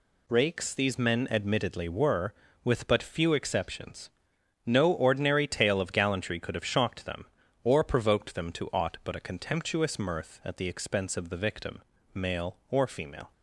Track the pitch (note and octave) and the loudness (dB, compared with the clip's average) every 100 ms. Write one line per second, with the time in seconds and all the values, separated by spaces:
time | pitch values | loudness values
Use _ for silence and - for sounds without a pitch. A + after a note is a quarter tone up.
0 | _ _ _ A#2 D3+ - - - C3+ B2 | _ _ _ 4 4 0 -6 0 0 2
1 | A#2+ A#2 C3 A2 G2+ G#2+ G2 F2 E2+ F2+ | 2 2 2 0 2 0 0 -4 -4 0
2 | D3 G2 F#2+ - _ _ B2 A#2 - A#2+ | 2 2 -2 -8 _ _ -2 0 2 2
3 | - - E3 C#3+ - G#2+ F2+ - - - | 2 0 2 2 0 -2 -2 -10 -12 -16
4 | - _ _ _ _ _ - B2 E3 F3 | -20 _ _ _ _ _ 2 4 4 4
5 | B2+ C3+ C#3+ D3 D3 - G#2+ G2 F#2 - | 4 4 2 2 0 4 4 4 2 2
6 | G#2 F#2+ - E2+ - E2+ - C#3+ A#2+ - | 2 0 -4 -6 -4 -6 -2 0 0 -2
7 | - - - _ _ _ A#2 C#3+ D#3 C3 | -12 -12 -14 _ _ _ 2 2 4 2
8 | A2 G#2 - - E2+ - E2+ F#2+ D#2+ - | 4 2 0 -6 -6 -6 -4 -2 -2 -4
9 | - E2+ - F2+ - D#3+ - E3 D#3+ - | -8 -8 -8 -10 -4 -4 -2 -2 -2 -2
10 | F#2+ E2 - - F2+ - F#2 - - G#2 | -4 -4 -8 -12 -12 -6 -6 -6 -4 -4
11 | F#2+ - E2+ F2 G#2+ - - - _ _ | -2 -6 -6 -4 -4 -4 -10 -12 _ _
12 | _ G2 F#2 F2+ F2 - _ C3+ C3 - | _ -6 -4 -2 -4 -10 _ 0 0 -4
13 | D2+ - - _ | -12 -12 -18 _